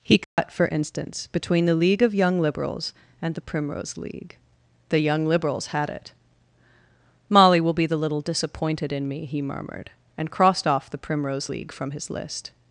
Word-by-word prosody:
He - - +7
cut, - - -4
for 175 -2 +2
instance, 155 0 -5
between 170 0 +1
the 170 -1 +4
League 185 +7 +3
of 235 -4 +5
Young 180 -2 +3
Liberals 155 +1 -2 0.3
and 165 0 -3
the - - -8
Primrose 150 -2 -6
League. - - -12 0.5
The 160 - +3
Young 155 +1 +1
Liberals 160 -3 0
had 150 0 -2
it. - - -11 1.2
"Molly 185 -4 +9
will 165 0 +2
be 165 -1 +1
the 160 0 0
little 150 -1 -2
disappointed 155 -1 -3
in 140 -1 -3
me," 145 +3 -6
he 145 0 -5
murmured, 140 0 -8 0.3
and 155 0 -5
crossed 190 -2 +4
off 140 -2 +1
the 145 - -8
Primrose 140 -2 -4
League 135 - -8
from 135 +1 -7
his 150 +1 -8
list. 155 - -8
155 Hz, 180 wpm, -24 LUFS, 150-170 Hz, 1.2 s, Molly